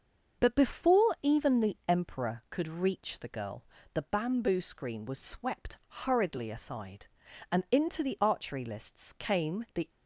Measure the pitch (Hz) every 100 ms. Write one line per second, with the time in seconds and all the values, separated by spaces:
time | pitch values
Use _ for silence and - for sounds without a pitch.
0 | _ _ _ _ 240 - 269 - 339 381
1 | 453 339 285 294 285 247 220 - - 180
2 | 175 - 120 113 _ - 160 165 190 -
3 | - - - 110 101 113 _ - - -
4 | - 208 240 254 208 185 - - 127 113
5 | 107 135 - - 254 - - - _ -
6 | - 247 185 131 113 110 - 123 98 101
7 | - _ - - - 185 - 269 320 -
8 | 269 - 214 - - 139 120 107 - -
9 | - - - 190 156 190 233 - 165 _